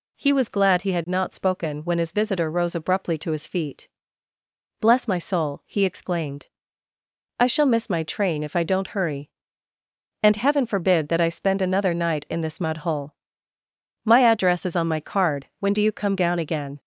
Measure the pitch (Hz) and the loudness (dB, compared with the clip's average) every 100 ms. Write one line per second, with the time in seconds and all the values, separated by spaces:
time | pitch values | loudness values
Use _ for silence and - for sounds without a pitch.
0 | _ _ 277 277 254 202 196 180 196 180 | _ _ 0 2 0 2 2 2 0 -2
1 | 165 185 185 - 190 185 156 147 160 170 | -2 -4 -4 -2 -2 -2 -4 -4 -2 -2
2 | 165 202 214 180 160 170 175 170 160 190 | 0 -2 -2 -2 0 0 -2 -2 -2 -2
3 | - 160 175 156 - 180 151 - - _ | 0 -4 -2 -4 -4 -4 -4 -8 -20 _
4 | _ _ _ _ _ _ _ _ 214 247 | _ _ _ _ _ _ _ _ 4 4
5 | - 180 - 180 151 143 _ 208 190 - | 2 -2 0 0 0 -4 _ 0 0 -2
6 | - 170 151 143 - _ _ _ _ _ | -4 -4 -2 -8 -14 _ _ _ _ _
7 | _ _ _ - 247 - 285 226 - 170 | _ _ _ -2 0 2 2 2 0 -2
8 | 156 - 196 151 151 175 170 190 190 208 | -2 -2 -2 -2 -2 -2 0 -2 -2 -2
9 | 170 143 143 _ _ _ _ _ _ _ | -2 -4 -8 _ _ _ _ _ _ _
10 | _ _ 214 208 262 294 247 196 175 175 | _ _ 2 4 2 2 0 0 2 2
11 | 147 170 170 - 196 196 185 185 196 170 | 2 0 0 0 0 0 0 0 0 0
12 | 170 156 - 165 160 - 160 160 175 151 | -2 -2 -4 -4 -4 -2 -4 -2 -2 -4
13 | 143 _ _ _ _ _ _ _ _ _ | -6 _ _ _ _ _ _ _ _ _
14 | 214 240 240 226 185 175 180 175 165 160 | 2 6 6 4 2 2 0 0 0 -2
15 | - 202 175 143 - _ 202 202 208 - | -2 0 0 0 -8 _ -2 2 0 0
16 | 202 196 175 175 156 156 139 143 | -2 0 0 0 -2 -4 -4 -10